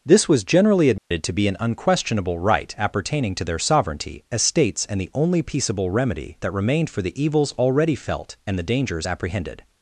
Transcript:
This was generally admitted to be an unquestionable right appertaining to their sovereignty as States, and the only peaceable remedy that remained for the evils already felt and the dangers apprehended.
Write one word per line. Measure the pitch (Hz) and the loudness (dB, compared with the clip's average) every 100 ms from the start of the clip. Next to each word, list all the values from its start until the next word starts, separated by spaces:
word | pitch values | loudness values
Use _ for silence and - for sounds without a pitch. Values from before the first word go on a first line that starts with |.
This | 127 208 - | 6 6 6
was | 139 | 2
generally | 98 170 214 190 147 | 4 4 6 6 4
admitted | 104 _ 85 | 2 _ -4
to | - | -2
be | 90 101 | 0 0
an | 92 | 0
unquestionable | 117 110 - 185 - 110 90 85 | -2 0 0 0 0 -2 -2 -2
right | 92 85 - | 2 2 0
appertaining | - 104 104 - 147 110 | -6 -4 -4 -4 -4 -4
to | 92 | -4
their | 87 82 | -4 -4
sovereignty | - 104 82 73 76 - _ | 2 0 0 -6 -10 -12 _
as | 117 | -2
States, | - 170 117 - - | 0 2 0 -2 -4
and | 101 | -4
the | 90 | -4
only | 131 165 180 | -2 0 0
peaceable | - 143 - 101 92 | -2 -4 -2 -2 0
remedy | 101 131 80 - - | 0 0 -4 -8 -8
that | 95 | -4
remained | 98 104 156 160 | -2 0 0 -2
for | - | -2
the | 90 - | -4 -2
evils | 151 151 143 - | 0 0 0 0
already | 127 131 165 135 | 2 2 2 -2
felt | - 78 - - - | -4 -6 -6 -12 -4
and | 92 | -4
the | |
dangers | 85 127 127 82 | 0 -2 0 -2
apprehended. | 90 90 92 95 76 - _ _ | -4 -4 -4 -4 -6 -10 _ _